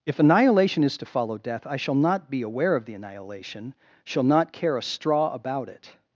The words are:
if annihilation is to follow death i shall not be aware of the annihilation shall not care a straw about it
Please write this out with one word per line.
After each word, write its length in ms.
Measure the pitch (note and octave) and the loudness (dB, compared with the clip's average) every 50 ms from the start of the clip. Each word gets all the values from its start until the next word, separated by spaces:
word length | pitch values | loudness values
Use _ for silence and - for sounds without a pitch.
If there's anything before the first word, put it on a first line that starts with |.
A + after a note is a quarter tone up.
| _ | _
if 120 | D#3 C#3+ | -6 0
annihilation 640 | - D3+ D3 E3+ G#3 B3+ C4+ A3 F#3+ F#3+ F#3+ - E3 D3 | 4 6 6 8 8 6 6 6 4 4 2 2 2 0
is 140 | C#3 - | 0 0
to 80 | - - | -4 -12
follow 320 | - - C3 A#2 A2 A2 | -6 -4 -4 -4 -4 -6
death 300 | G#2+ - A#2+ A#2 A2+ - | -8 -6 -8 -8 -8 -8
i 100 | C#3 C#3+ | -8 -8
shall 180 | C#3 - - C3+ | -6 -4 0 2
not 340 | C#3 D3 E3 F#3+ F#3+ D#3+ C3 | 2 2 2 0 -2 -4 _
be 100 | C#3 C3 | -6 -6
aware 340 | A#2 A2 A2+ B2+ D#3 F#3+ E3+ | -6 -6 -4 -2 0 0 0
of 100 | B2+ A2 | 0 -2
the 100 | B2 G#2+ | -6 -14
annihilation 800 | G2 G#2 G2 G2 G2+ F#2+ G2 G2+ G2 F#2+ - - G#2+ G#2+ B2+ C3 _ _ _ _ _ _ | -12 -14 -14 -14 -14 -14 -14 -14 -14 -14 -14 -14 -12 -12 -14 -14 _ _ _ _ _ _
shall 200 | - - D3+ B2+ | -4 -2 2 4
not 280 | C3 D3 D#3+ E3 - | 4 4 4 2 0
care 240 | - - - E3 C#3 | -4 -4 -2 -2 -2
a 80 | A#2 - | -2 -4
straw 480 | - - - - D#3 D3+ D3+ D#3 D#3 | -8 -10 -6 -2 0 0 2 0 -2
about 380 | - B2+ A#2 C3 C3+ C#3 B2 F#2+ | -4 -8 -8 -6 -6 -6 -8 -10
it 220 | F2+ - - - - _ _ _ _ | -14 -20 -20 -20 -20 _ _ _ _